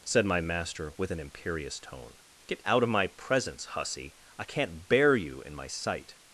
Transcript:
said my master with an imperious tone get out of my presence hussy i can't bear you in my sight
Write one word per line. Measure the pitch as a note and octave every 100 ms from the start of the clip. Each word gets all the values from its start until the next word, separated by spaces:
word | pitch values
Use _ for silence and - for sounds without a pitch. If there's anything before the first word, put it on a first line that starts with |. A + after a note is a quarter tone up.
said | - B2
my | G2+ F2
master | E2 E2+ E2+ - D#2 -
with | F#2+
an | E2+
imperious | C#2+ - F#2 E2 C#2 -
tone | - C2 A#1+ - - - -
get | F#3
out | - A#2+
of | A#2
my | G#2+ F#2+
presence | - - C3 - - -
hussy | - D2 D2 C#2 - - -
i |
can't | G#2 D#3 A#2+ E2 F2
bear | B2 D3 B2+
you | D#2 C2
in | -
my | D2 C2
sight | - A2 D#2+ - - -